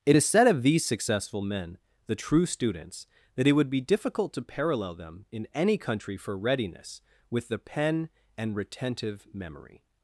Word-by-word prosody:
It 145 Hz, +1 st, +9 dB
is 150 Hz, -2 st, +7 dB
said 220 Hz, +10 st, +8 dB
of 155 Hz, -, +4 dB
these 155 Hz, +4 st, +5 dB
successful 105 Hz, -, -1 dB
men, 95 Hz, -3 st, -6 dB, 0.3 s
the 110 Hz, -, -1 dB
true 155 Hz, +9 st, +3 dB
students, 95 Hz, -, -4 dB, 0.3 s
that 130 Hz, +2 st, +2 dB
it -, -, +9 dB
would 145 Hz, -1 st, +4 dB
be 135 Hz, 0 st, 0 dB
difficult 210 Hz, -, 0 dB
to 135 Hz, -, -5 dB
parallel 120 Hz, -, -3 dB
them 85 Hz, +3 st, -16 dB
in 110 Hz, -1 st, -9 dB
any 195 Hz, +9 st, +3 dB
country 105 Hz, -, -5 dB
for 100 Hz, +1 st, -8 dB
readiness 115 Hz, -4 st, -3 dB, 0.3 s
with 120 Hz, 0 st, -3 dB
the 110 Hz, -, -2 dB
pen 155 Hz, +6 st, -2 dB, 0.3 s
and 110 Hz, -1 st, -4 dB
retentive 105 Hz, +1 st, -6 dB
memory. 85 Hz, -8 st, -14 dB
120 Hz, 175 wpm, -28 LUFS, 100-150 Hz, 0.3 s, It